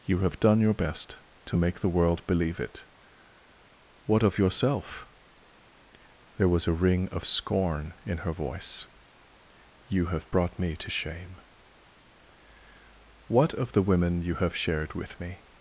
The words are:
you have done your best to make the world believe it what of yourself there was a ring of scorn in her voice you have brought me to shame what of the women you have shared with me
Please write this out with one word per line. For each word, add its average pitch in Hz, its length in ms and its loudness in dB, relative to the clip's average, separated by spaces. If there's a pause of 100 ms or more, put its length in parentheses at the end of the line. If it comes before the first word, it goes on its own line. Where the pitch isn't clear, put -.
you 90 160 0
have 92 200 0
done 110 220 6
your 107 120 4
best - 460 -4 (260)
to - 120 -2
make 85 260 2
the 98 80 0
world 85 360 2
believe 85 360 0
it - 240 -10 (1200)
what 107 160 4
of 104 160 2
yourself 101 680 0 (1300)
there 95 120 4
was 87 180 2
a 85 60 0
ring 92 360 2
of - 160 -6
scorn 82 720 -2 (100)
in 87 140 -4
her 85 140 -4
voice 80 540 -6 (1000)
you 90 200 0
have 85 240 -4
brought 87 300 0
me 85 180 -2
to - 140 -10
shame 90 500 -8 (1900)
what 131 280 4
of - 180 -4
the 101 100 4
women 87 380 2
you 85 140 -2
have 85 200 -2
shared 78 380 -2
with 82 260 -10
me 90 220 -12 (200)